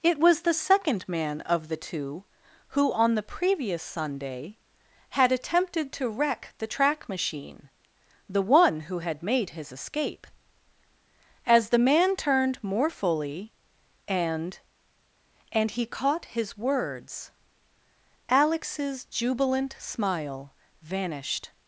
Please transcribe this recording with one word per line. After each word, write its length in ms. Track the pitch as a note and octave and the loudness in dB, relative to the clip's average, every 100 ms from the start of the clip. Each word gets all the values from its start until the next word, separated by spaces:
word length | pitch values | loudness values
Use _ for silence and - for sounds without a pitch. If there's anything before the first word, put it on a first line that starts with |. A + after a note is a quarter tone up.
It 160 | E4 D4+ | 2 6
was 220 | E4 E4 | 6 6
the 120 | E4+ | 2
second 520 | D#4+ - F#4+ - G#3 - | -2 4 4 4 -2 -2
man 340 | E3+ D#3 D3+ | -2 -2 -4
of 260 | - E3+ D#3 | 0 0 0
the 100 | D#3+ | -8
two 480 | - D#3 C#3 D3+ - _ _ _ _ | -4 -6 -4 -6 -12 _ _ _ _
who 220 | C#4+ C#4+ | 0 2
on 240 | F3 A#3 | 4 2
the 80 | A3+ | 2
previous 600 | G#3 - F4+ F#4 A3+ E3+ | -2 -2 0 2 0 -4
Sunday 760 | - - D#3 C#3 C3+ B2+ D#3 - _ _ _ _ _ | -4 -6 -4 -4 -6 -8 -10 -14 _ _ _ _ _
had 220 | - B3+ | 2 4
attempted 600 | B3+ - E4+ F#4 E4 C4+ | 4 2 0 2 -4 -4
to 180 | - B3 | -4 -4
wreck 460 | G#3+ D4 B3 - _ | 0 -2 -2 -8 _
the 100 | A3 | -8
track 400 | - C#4 D4+ - | 0 0 0 -6
machine 640 | F#3 - D3 C#3+ C#3+ C#3 _ _ _ _ _ - | -6 -4 -6 -10 -16 -20 _ _ _ _ _ -4
the 140 | G3 | -2
one 380 | F#3+ D4 E4 D#3 | 6 6 6 2
who 180 | D#3 F3+ | -6 -4
had 220 | E3+ D3+ | -4 -4
made 280 | F3 B3+ G#3 | -2 0 -2
his 240 | D#3+ D3 | -6 -10
escape. 520 | C3+ - D4 C4+ - - - _ _ _ _ _ _ _ _ _ _ | -12 -8 -4 -4 -6 -20 -20 _ _ _ _ _ _ _ _ _ _
As 220 | - A#3 G#3+ | 4 4 6
the 100 | A#3 | 4
man 380 | B3 D4+ F#4 | 6 6 4
turned 480 | F#4+ - C4+ C4 B3+ | 2 2 2 2 -2
more 260 | F#3+ G3 D4+ | -2 0 -2
fully, 600 | - F#3 D#3+ C#3+ D3+ G#3+ _ _ _ _ _ - | 0 0 0 -2 -6 -10 _ _ _ _ _ -4
and 500 | F#3+ E3 D#3+ E3 - _ _ _ _ _ _ _ _ _ | -2 0 -2 -4 -8 _ _ _ _ _ _ _ _ _
and 200 | A3 A3 | -2 0
he 140 | - | -2
caught 380 | A3+ - C4+ E4 | -6 -2 0 -2
his 320 | - A#3 G#3 - | -4 -6 -6 -4
words, 720 | A#3+ C#4 D#3+ B2+ C3 - - _ _ _ _ _ _ _ _ _ - | -2 0 -2 -6 -10 -14 -14 _ _ _ _ _ _ _ _ _ 2
Alex's 760 | C4 D4+ D#4+ - - C#4 C4+ | 4 4 0 -6 -6 -6 -6
jubilant 720 | - - A#3+ B3 C4+ C4 C4+ - | -8 -4 -2 0 0 0 -2 -8
smile 760 | - - G3+ F3 D3 C3+ C#3 _ _ _ | -10 -2 -2 -2 -4 -8 -12 _ _ _
vanished. 680 | D#3 F#3+ F#3 D3 C3+ - - _ | -6 -4 -4 -6 -6 -6 -8 _